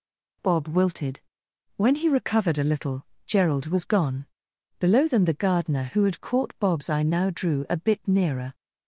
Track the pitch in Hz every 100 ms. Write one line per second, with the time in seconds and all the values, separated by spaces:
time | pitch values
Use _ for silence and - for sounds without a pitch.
0 | _ _ _ _ 196 165 151 170 185 -
1 | 139 131 _ _ _ _ _ - 220 294
2 | 320 277 - 220 185 147 143 151 143 131
3 | - - - 202 175 139 151 180 - 202
4 | 147 131 143 _ _ _ _ _ 180 220
5 | 311 233 170 151 196 180 165 139 131 208
6 | 202 185 - 247 269 - 196 165 - 151
7 | 151 170 190 170 175 143 - 170 - 214
8 | - 190 175 127 127 - _ _